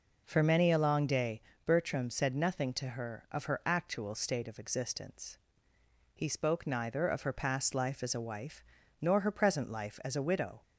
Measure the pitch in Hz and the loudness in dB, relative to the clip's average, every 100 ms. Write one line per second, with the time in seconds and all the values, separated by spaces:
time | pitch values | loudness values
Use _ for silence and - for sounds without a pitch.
0 | _ _ - 160 156 160 175 160 151 147 | _ _ 0 4 6 6 6 6 4 4
1 | 143 135 120 110 _ _ - 170 - 139 | 2 2 0 -4 _ _ 2 2 2 -2
2 | 123 - 139 131 170 - 131 127 135 120 | -2 0 0 2 0 0 -4 -2 -6 -6
3 | 120 110 _ 139 - 143 - 175 - - | -8 -8 _ -6 -2 -2 0 -2 -2 -6
4 | 104 110 - 123 117 107 - 135 120 - | -4 -4 -2 -2 -4 -8 -4 -4 -2 -6
5 | - - - - _ _ _ _ _ _ | -10 -12 -16 -16 _ _ _ _ _ _
6 | _ _ 156 - 156 165 - 123 117 135 | _ _ -4 0 2 2 0 -2 -2 0
7 | 175 - 143 - 135 131 - 135 127 139 | 0 0 -2 -2 -2 0 0 0 -2 -2
8 | 123 120 113 104 135 - - - _ _ | -4 -4 -4 -8 -10 -14 -20 -20 _ _
9 | 165 202 202 - 208 156 123 110 104 - | 2 2 2 2 2 2 -4 -4 -6 -6
10 | 135 135 139 185 104 107 _ | -4 -2 0 0 -2 -6 _